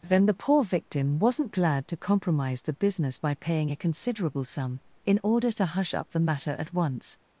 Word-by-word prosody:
Then 185 +3 +4
the 210 - +4
poor 285 +9 +3
victim 150 - -1
wasn't 245 - +2
glad 160 -8 +1
to 170 - -4
compromise 150 -10 0
the 155 - -3
business 160 -5 0
by 150 -2 -1
paying 155 0 -2
a - - -3
considerable 165 - -1
sum, 130 0 -1 0.2
in 200 0 +4
order 235 +3 +2
to 210 -3 0
hush 180 +2 -1
up - - -4
the 165 - -1
matter 155 -3 0
at 160 +3 -7
once. 155 -9 -1
165 Hz, 195 wpm, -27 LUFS, 145-200 Hz, 0.2 s, Then